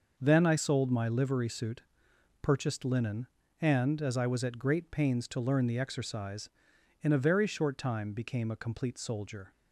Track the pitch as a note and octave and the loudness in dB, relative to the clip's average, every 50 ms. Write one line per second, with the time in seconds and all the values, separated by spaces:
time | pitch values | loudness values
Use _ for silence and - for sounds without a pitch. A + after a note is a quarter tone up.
0 | _ _ _ _ B2+ C3+ D3+ E3 F3 E3 D#3+ D3+ - - D3 C3+ C3+ B2+ B2 A#2 | _ _ _ _ 4 6 6 8 8 6 4 2 2 2 2 2 4 2 2 2
1 | A#2 A2+ A#2 B2 C#3 C3 C#3 B2+ A#2+ A2+ - - A#2+ A2 - - _ _ _ _ | 2 0 0 0 0 0 0 -2 -2 -2 -4 -6 -6 -6 -6 -10 _ _ _ _
2 | _ _ _ _ _ _ _ _ - - C#3+ B2+ - C#3+ - - - B2+ B2+ B2+ | _ _ _ _ _ _ _ _ 0 2 2 2 2 -4 -4 -2 -2 0 0 0
3 | A#2 G#2+ G#2 A2 B2+ _ _ _ _ _ _ _ E3 D#3 C#3+ B2+ B2 C#3 D#3 D3+ | 0 0 -2 -6 -8 _ _ _ _ _ _ _ 2 4 4 4 4 2 0 0
4 | D#3 C3+ A#2+ C3 B2 B2 B2+ A#2+ B2 B2 A#2 A#2 B2 C3+ D3+ F3 E3+ _ - D3+ | -2 -2 0 0 0 0 0 -2 -2 -4 -6 -2 0 0 0 0 -2 _ -2 0
5 | D3+ C3+ B2 A#2+ A#2 - - C3 A#2 B2+ C#3 C3+ B2 A#2 A#2 A#2+ C3+ - - C3 | 0 2 2 0 -2 -4 -6 -2 0 2 2 2 2 0 0 -2 -4 -4 -6 -8
6 | A2 - - A2 G2+ G2 G2+ G#2+ - - _ _ _ _ _ _ _ _ _ _ | -8 -6 -8 -8 -6 -6 -8 -10 -12 -14 _ _ _ _ _ _ _ _ _ _
7 | - D#3 D3 C#3 B2+ D#3 F3+ G3+ G#3+ F#3 - - D#3+ C#3+ C3+ - - C3 A2+ A2 | 2 2 2 4 4 2 4 4 2 0 -2 -2 -2 -2 -2 -4 -4 -4 -4 -2
8 | G#2 G#2 G2+ A#2 A2+ - - B2 A2+ A2 A2 - - A#2 A2 - - B2 - - | -4 -6 -6 -8 -8 -6 -4 -4 -2 -4 -4 -6 -6 -8 -6 -4 -6 -6 -6 -8
9 | - - A#2 G#2 G2+ - - G2+ F#2+ - _ _ _ _ | -8 -6 -6 -6 -6 -10 -12 -14 -16 -18 _ _ _ _